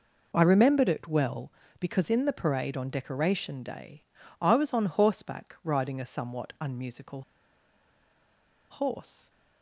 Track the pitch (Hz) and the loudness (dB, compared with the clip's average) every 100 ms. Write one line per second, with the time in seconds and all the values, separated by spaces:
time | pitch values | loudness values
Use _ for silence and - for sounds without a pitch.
0 | _ _ _ 160 170 190 247 285 214 151 | _ _ _ 4 6 8 6 6 2 0
1 | - 156 131 123 135 _ _ _ 175 - | -2 0 0 -4 -12 _ _ _ -2 -2
2 | 175 233 285 269 160 135 135 135 131 135 | 0 0 0 -2 -2 0 -2 -4 -4 -6
3 | - 135 165 196 - 139 117 - - 143 | -6 -2 0 0 -4 -10 -10 -12 -14 -20
4 | _ _ - - 165 254 294 240 202 - | _ _ -20 -2 2 4 2 0 0 4
5 | 208 - - - - - 165 143 131 131 | 4 2 -10 -12 -12 -12 -2 -2 -2 -6
6 | 123 - 120 123 - - 147 123 127 117 | -6 -6 -6 -8 -10 -8 -8 -6 -8 -10
7 | 131 135 135 _ _ _ _ _ _ _ | -12 -14 -14 _ _ _ _ _ _ _
8 | _ _ _ _ _ _ _ - 277 - | _ _ _ _ _ _ _ -4 -4 -4
9 | - - - _ _ _ | -12 -18 -20 _ _ _